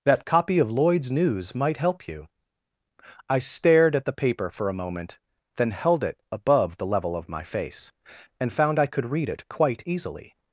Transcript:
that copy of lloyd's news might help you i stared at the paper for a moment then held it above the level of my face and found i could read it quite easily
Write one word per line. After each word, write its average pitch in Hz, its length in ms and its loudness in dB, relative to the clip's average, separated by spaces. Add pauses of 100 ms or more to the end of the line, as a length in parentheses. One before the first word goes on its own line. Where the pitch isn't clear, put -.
that 135 220 2
copy 170 320 2
of 120 140 2
lloyd's 143 400 2
news 127 420 0
might 143 240 -2
help 180 300 -2
you 78 200 -12 (1000)
i 135 100 2
stared 160 560 4
at 139 120 0
the 131 100 -4
paper 117 340 -2
for 101 200 -4
a 92 100 -4
moment 87 380 -8 (380)
then 117 160 0
held 160 320 0
it 82 140 -4 (140)
above 107 460 2
the 98 80 -6
level 90 320 -2
of 82 100 -8
my 80 160 -8
face - 480 -8 (480)
and 123 100 -2
found 151 300 0
i 147 60 4
could 123 240 -4
read 147 180 -2
it - 220 -8
quite 139 340 0
easily 170 520 -8 (160)